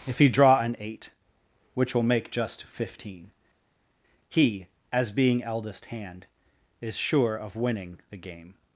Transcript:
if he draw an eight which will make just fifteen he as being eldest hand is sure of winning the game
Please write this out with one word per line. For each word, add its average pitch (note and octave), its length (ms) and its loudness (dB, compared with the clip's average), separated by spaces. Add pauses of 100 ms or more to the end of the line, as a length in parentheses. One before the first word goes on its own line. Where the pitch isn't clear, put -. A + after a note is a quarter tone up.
if C3 100 -6
he C#3+ 120 8
draw C3+ 320 6
an A#2 180 -2
eight G#2+ 320 -12 (640)
which B2+ 180 0
will A#2+ 100 2
make A#2 280 2
just - 320 -6
fifteen F#2+ 640 -10 (1040)
he G#2+ 380 2 (240)
as B2 180 0
being B2 320 2
eldest A2 440 -8
hand F#2 420 -12 (560)
is A2+ 160 -6
sure A#2+ 400 2
of G#2+ 180 -10
winning G#2 440 -4 (100)
the G#2 80 -14
game F2 380 -16 (200)